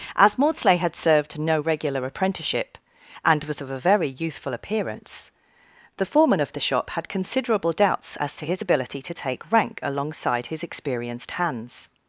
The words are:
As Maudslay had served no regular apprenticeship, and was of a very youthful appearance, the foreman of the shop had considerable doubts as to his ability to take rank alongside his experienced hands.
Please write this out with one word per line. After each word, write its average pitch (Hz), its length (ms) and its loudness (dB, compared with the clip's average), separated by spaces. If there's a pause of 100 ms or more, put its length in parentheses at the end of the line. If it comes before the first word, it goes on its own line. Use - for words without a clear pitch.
(140)
As 202 220 6
Maudslay 269 400 4
had 170 180 0
served 151 420 2
no 156 220 0
regular 147 480 -2
apprenticeship, - 720 -2 (460)
and 151 200 4
was 151 160 -4
of 135 100 -8
a 135 80 -4
very 175 300 4
youthful 139 460 -4
appearance, 131 760 -6 (680)
the 190 80 0
foreman 285 340 6
of 143 140 -2
the 139 60 -6
shop - 300 0
had - 200 -6
considerable 196 640 0
doubts - 420 0
as 143 200 -2
to 151 100 -6
his 175 160 -2
ability 139 420 0
to - 120 -10
take - 400 -6
rank 170 280 2
alongside 139 680 -2
his - 160 -6
experienced 120 680 -6
hands. 127 580 -4 (200)